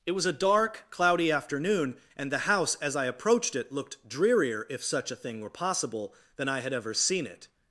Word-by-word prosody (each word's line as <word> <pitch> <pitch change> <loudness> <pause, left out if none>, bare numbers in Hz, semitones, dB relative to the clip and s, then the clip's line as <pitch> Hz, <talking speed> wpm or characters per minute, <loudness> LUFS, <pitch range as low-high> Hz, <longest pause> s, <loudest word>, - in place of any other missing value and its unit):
It 170 - -1
was 185 -1 0
a 185 - +2
dark, 215 +4 +2
cloudy 175 -2 +4
afternoon, 145 - 0 0.2
and 140 0 -6
the 145 - -1
house, 205 -1 +4
as 145 -1 -1
I 140 -2 0
approached 230 - +2
it, - - -4
looked 140 0 -7
drearier, - - +2
if - - -8
such - - -1
a - - -6
thing 110 -2 -10
were 105 - -10
possible, 170 - -3 0.2
than 140 -1 -2
I 135 -1 -1
had 130 +1 -5
ever 110 -3 -4
seen 185 -7 +3
it. - - -18
150 Hz, 210 wpm, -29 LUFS, 135-185 Hz, 0.2 s, cloudy